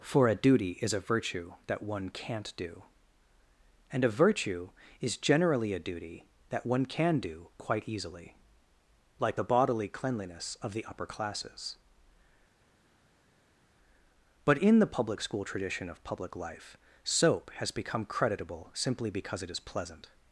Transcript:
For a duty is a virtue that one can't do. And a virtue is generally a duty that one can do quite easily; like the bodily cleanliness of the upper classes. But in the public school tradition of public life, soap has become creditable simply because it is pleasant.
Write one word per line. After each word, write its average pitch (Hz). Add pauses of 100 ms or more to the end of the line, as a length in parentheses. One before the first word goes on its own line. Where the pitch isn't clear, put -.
For 131
a 107
duty 107
is 104
a 104
virtue 90 (140)
that 104
one 101
can't 107
do. 90 (1080)
And 131
a 127
virtue 107 (280)
is 123
generally 143
a 90
duty 85 (240)
that -
one 127
can 160
do 85 (100)
quite 110
easily; 87 (840)
like 113
the 110
bodily 120
cleanliness 98
of 104
the 107
upper -
classes. - (2750)
But 143
in 208
the 202
public 110
school 101
tradition 95
of 87
public 95
life, 85 (260)
soap -
has -
become 110
creditable 92
simply 117
because 95
it 87
is 82
pleasant. 85 (240)